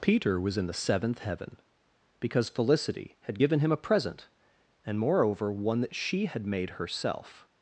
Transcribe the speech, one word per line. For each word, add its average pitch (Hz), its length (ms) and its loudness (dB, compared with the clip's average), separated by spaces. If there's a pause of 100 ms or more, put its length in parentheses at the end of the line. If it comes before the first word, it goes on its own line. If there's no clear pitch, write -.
Peter 104 400 2
was 98 160 0
in 95 80 0
the 87 80 -4
seventh 113 460 0
heaven - 400 -8 (600)
because 120 300 0
Felicity - 720 0
had - 180 -8
given 147 240 4
him 156 120 4
a 156 40 4
present 135 520 -2 (580)
and, 107 120 -2
moreover, 110 540 2
one 107 300 0
that 123 120 -4
she 196 320 -2
had 110 200 -6
made 92 240 -2
herself. - 800 -6 (140)